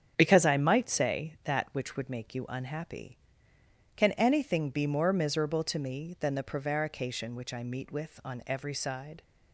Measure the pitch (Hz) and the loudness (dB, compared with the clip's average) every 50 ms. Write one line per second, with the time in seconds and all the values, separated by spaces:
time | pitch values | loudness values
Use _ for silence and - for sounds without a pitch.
0 | _ _ _ - - - 202 180 160 156 143 139 143 160 196 254 226 - - - | _ _ _ 4 8 10 10 8 8 8 4 4 4 4 4 4 2 0 0 0
1 | 135 117 82 69 151 160 156 - _ - 143 127 - - - 139 127 - - - | 2 2 2 -2 -4 -8 -12 -10 _ -2 -2 -2 -2 -2 -4 -6 -6 -4 -6 -8
2 | 131 127 131 113 110 - - 127 120 - 123 127 127 127 151 160 170 _ - - | -6 -6 -6 -8 -8 -8 -8 -8 -6 -6 -8 -8 -6 -6 -8 -8 -8 _ -10 -12
3 | - - - _ _ _ _ _ _ _ _ _ _ _ _ _ _ _ _ - | -12 -14 -18 _ _ _ _ _ _ _ _ _ _ _ _ _ _ _ _ 2
4 | 214 202 - - 214 247 285 311 262 - 185 160 156 139 123 147 143 143 147 143 | 2 2 4 4 4 4 4 2 2 0 0 0 0 0 0 0 0 0 2 2
5 | 160 180 196 185 156 147 - 160 151 147 160 160 160 - - 156 139 131 131 139 | 2 2 2 2 0 0 0 0 0 0 0 -2 -2 -2 -4 -4 -4 -4 -6 -6
6 | 156 170 175 _ - 143 139 139 139 - - 143 135 147 147 151 156 151 - - | -8 -10 -8 _ -2 -2 -2 -2 -4 -4 -6 -4 -4 -2 -2 -2 -2 -4 -4 -6
7 | 127 123 123 - 113 117 120 120 127 - - 120 120 123 123 131 - - - 147 | -6 -6 -4 -6 -8 -8 -8 -8 -8 -8 -8 -6 -6 -6 -6 -6 -8 -6 -8 -8
8 | 156 - - - - 127 127 123 - - 135 131 - 147 139 - - 143 131 131 | -8 -8 -14 -14 -12 -10 -10 -10 -6 -6 -6 -4 -4 -8 -6 -4 -4 -4 -6 -6
9 | 135 151 160 165 _ _ _ _ _ _ | -10 -14 -16 -18 _ _ _ _ _ _